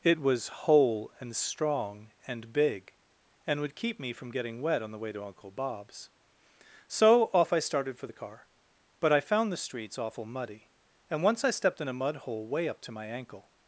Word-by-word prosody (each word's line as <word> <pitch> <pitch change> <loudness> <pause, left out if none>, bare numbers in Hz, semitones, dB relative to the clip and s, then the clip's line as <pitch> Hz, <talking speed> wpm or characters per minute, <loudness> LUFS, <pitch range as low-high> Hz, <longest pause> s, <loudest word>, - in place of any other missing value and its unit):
It 170 -1 +6
was 130 -5 +1
whole 130 -9 +4
and 120 -3 -10
strong 110 -10 -2
and 115 -3 -8
big, 145 -9 +1 0.5
and 150 -1 0
would 145 0 -5
keep 230 -1 -4
me 125 -3 -5
from 120 0 -12
getting 120 -1 -5
wet 160 -4 +1
on 110 -1 -8
the 110 - -11
way 110 0 -6
to 105 -1 -9
Uncle 100 0 -14
Bob's. 105 -3 -8 0.8
So 225 +1 +7
off 175 -2 +5
I 170 - +5
started 140 -5 -2
for - - -9
the - - -12
car, - - -14 0.5
but 160 -2 +4
I 145 - +8
found 210 +8 +1
the 180 - -4
streets 115 -4 -7
awful 115 -1 -6
muddy, 110 -3 -9 0.4
and 155 -1 -1
once 215 +7 +3
I 270 - +5
stepped 190 -7 +1
in 150 - -3
a - - -4
mud 135 +4 -2
hole 115 -6 -8
way 160 +6 -1
up - - -9
to 120 - -11
my 110 0 -10
ankle. 120 +2 -11
130 Hz, 205 wpm, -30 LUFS, 110-155 Hz, 0.8 s, I